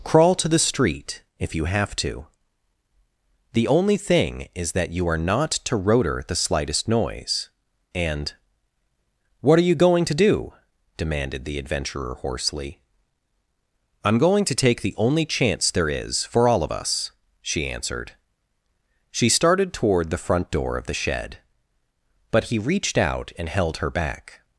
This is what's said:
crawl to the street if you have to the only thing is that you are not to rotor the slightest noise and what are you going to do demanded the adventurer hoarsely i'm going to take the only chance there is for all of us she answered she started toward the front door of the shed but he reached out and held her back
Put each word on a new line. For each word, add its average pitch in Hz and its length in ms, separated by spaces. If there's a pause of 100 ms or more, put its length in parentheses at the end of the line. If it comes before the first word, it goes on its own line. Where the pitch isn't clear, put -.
crawl 170 320
to - 120
the 160 120
street - 600 (160)
if - 180
you 76 100
have 101 320
to - 280 (1300)
the 113 140
only 196 300
thing 76 580
is 87 160
that 87 180
you 87 180
are 82 100
not 101 340 (140)
to - 100
rotor 92 520
the 90 80
slightest - 520
noise 67 640 (440)
and 76 400 (1080)
what 156 180
are 175 80
you 175 80
going 175 300
to 156 100
do 165 380 (440)
demanded 69 480
the 71 140
adventurer 69 560
hoarsely 69 640 (1200)
i'm 107 140
going 185 280
to 135 100
take 120 260
the - 160
only 147 280
chance - 440
there 85 200
is 60 340
for 120 240
all 110 160
of 64 100
us - 400 (300)
she 71 280
answered 60 440 (960)
she - 160
started 180 460
toward 87 380
the 82 140
front 90 240
door 64 280
of 60 100
the - 120
shed 60 400 (920)
but 113 140
he 117 120
reached 147 400
out 65 400
and 85 120
held 87 280
her 76 120
back - 520 (160)